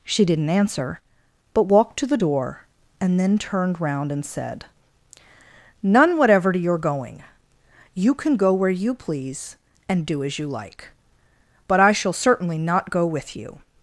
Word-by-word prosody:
She 210 - +2
didn't 160 -4 0
answer, 200 +4 -1 0.5
but 220 -4 +2
walked 215 +3 +4
to 285 - -2
the 290 - +1
door 145 - -2 0.4
and 185 -1 +1
then 195 +3 +2
turned 185 -4 -3
round 145 -2 -3
and 145 0 -6
said - - -9 1.2
'None 280 - +5
whatever 200 - +5
to 185 - -1
your 175 -1 -1
going. 145 -7 -5 0.7
You 220 +10 +2
can 295 -3 0
go 190 -2 +3
where 190 0 +1
you 205 +8 -2
please, 140 - -9 0.3
and 180 -4 -1
do 150 -3 -4
as 140 +2 -5
you 150 - -6
like. 110 -8 -12 0.7
But 190 0 +3
I 200 +1 +9
shall 200 -3 -1
certainly 180 -7 +1
not 170 +4 -1
go 175 -1 +1
with 155 -5 -6
you!' - - -14
185 Hz, 165 wpm, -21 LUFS, 155-205 Hz, 1.2 s, I